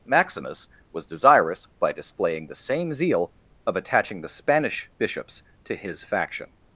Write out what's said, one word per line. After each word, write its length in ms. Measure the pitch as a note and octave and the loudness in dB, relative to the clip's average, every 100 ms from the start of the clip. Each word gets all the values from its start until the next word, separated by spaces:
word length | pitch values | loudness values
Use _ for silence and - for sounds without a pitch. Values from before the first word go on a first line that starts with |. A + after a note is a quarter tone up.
Maximus 600 | - D3 F#3 - C2 - - - _ | 2 2 2 -6 -10 -12 -16 -20 _
was 140 | E2 | -10
desirous, 600 | D#2+ E2 C3+ C#3 E2 F2+ - _ | -8 6 8 8 6 -2 -10 _
by 120 | D#2 | -2
displaying 560 | D2+ - - F2 D#2+ D#2 | -2 -10 -2 -2 -2 -6
the 80 | |
same 380 | - - C#3+ F3 | -10 -4 -2 -4
zeal, 400 | C#3 F3 F2+ F2 _ _ _ - | -2 0 0 0 _ _ _ -4
of 80 | |
attaching 460 | F#2 - A#2+ - F#2+ | -4 0 0 0 -8
the 60 | D#2+ | -8
Spanish 640 | - - D3+ C3+ - - _ | -4 2 2 0 -6 -12 _
bishops 460 | G#2+ - - - _ _ | -4 -4 -10 -12 _ _
to 120 | - | -10
his 280 | F2+ G2 D#2+ | -8 -8 -10
faction. 480 | - G2 D#2+ - - _ _ | -4 -2 -2 -6 -14 _ _